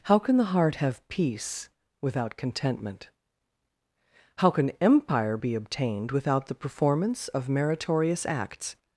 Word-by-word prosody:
How 205 +1 +7
can 255 +5 +3
the 235 -6 +3
heart 165 -5 +3
have 135 -7 -3
peace 135 - -3 0.3
without 130 -5 -3
contentment? 125 -6 -5 1.3
How 185 - +6
can 150 -5 +1
empire 180 - +4
be 115 +1 -3
obtained 110 0 -3
without 135 -1 0
the 135 - -6
performance 150 - -1
of 135 0 -4
meritorious 160 +4 0
acts 130 -12 -5
140 Hz, 125 wpm, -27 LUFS, 125-165 Hz, 1.3 s, How